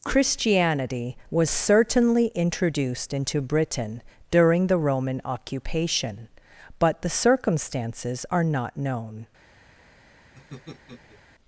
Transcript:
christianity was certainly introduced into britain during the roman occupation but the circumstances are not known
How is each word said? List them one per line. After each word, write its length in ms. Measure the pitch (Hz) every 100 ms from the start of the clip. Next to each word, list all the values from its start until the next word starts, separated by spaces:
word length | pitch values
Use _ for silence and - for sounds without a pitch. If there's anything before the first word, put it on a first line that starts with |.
christianity 1120 | - 269 269 - 233 190 170 143 127 127 120 - -
was 220 | 160 160
certainly 800 | - - 208 233 247 240 233 233
introduced 800 | - 170 - 175 147 131 123 -
into 280 | 139 139 147
britain 600 | 131 151 160 - 107 117 - - -
during 380 | 175 165 170 185
the 80 | 180
roman 440 | 147 131 131 131
occupation 1040 | - 123 - 135 - 160 165 - 123 104 117 - _ - - -
but 240 | 165 -
the 60 | 175
circumstances 1160 | - 240 262 - 160 - 135 117 - 123 127 -
are 140 | 180
not 340 | 165 143 120 -
known 500 | 139 123 113 110 113 _ _ - - _ _ _ _ _ - 131 - 139 - - - 123 - - _ _